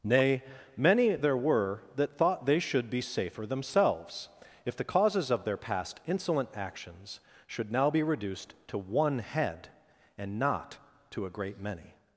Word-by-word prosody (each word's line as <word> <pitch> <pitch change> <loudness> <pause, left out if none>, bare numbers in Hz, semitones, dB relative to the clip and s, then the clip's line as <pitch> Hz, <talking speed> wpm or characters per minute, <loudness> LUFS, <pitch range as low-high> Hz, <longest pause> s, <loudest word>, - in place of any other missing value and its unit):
Nay, 130 +3 +5 0.3
many 205 - +6
there 145 -3 +2
were 110 -7 +1
that 145 0 -1
thought 165 -5 +3
they 145 +4 +5
should 130 -9 0
be 125 +2 -1
safer 120 -3 -4
themselves, 135 - 0 0.4
if - - -4
the - - -3
causes 195 -5 +3
of 120 - +1
their 105 -2 -1
past 90 -1 -5
insolent 170 - 0
actions 95 -1 -10 0.3
should 110 -2 -6
now 135 +4 +3
be 160 +1 +2
reduced 120 -12 -3
to - - -4
one 130 +9 +1
head, 110 - -3 0.5
and 100 +2 -6
not 140 0 -1 0.3
to 105 -4 -5
a - - -9
great 100 +2 -7
many. 100 -4 -9
130 Hz, 160 wpm, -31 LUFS, 105-150 Hz, 0.5 s, many